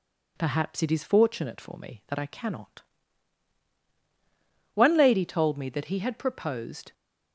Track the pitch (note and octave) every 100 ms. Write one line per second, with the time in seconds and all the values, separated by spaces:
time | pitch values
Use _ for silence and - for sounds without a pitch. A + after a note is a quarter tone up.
0 | _ _ _ _ D#3+ C#3 D#3 - D3+ D#3
1 | - G#3 A3+ - C#3 - - - - A2+
2 | _ C#3+ D3 - A3+ B2+ G#2 - _ _
3 | _ _ _ _ _ _ _ _ _ _
4 | _ _ _ _ _ _ _ - C4+ E4
5 | C4+ G3+ F3 - D#3 C#3+ C3+ D3 C#3+ F#3+
6 | A3 - C4 - D#3+ B2 A#2 C#3+ - _
7 | _ _ _